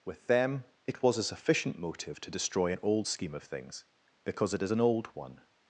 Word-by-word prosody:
With - - -12
them 130 +2 +4 0.2
it 130 - -6
was 125 -2 +6
a 110 - +1
sufficient - - +1
motive - - -7
to - - -10
destroy 90 -2 +1
an 90 - -2
old 105 0 +2
scheme 85 -6 -2
of 75 - -9
things, 65 +1 -10 0.4
because 105 -2 -1
it 100 - -1
is 95 - 0
an 110 - +3
old 115 -1 +4
one. 65 -4 -13
105 Hz, 210 wpm, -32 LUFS, 90-120 Hz, 0.4 s, was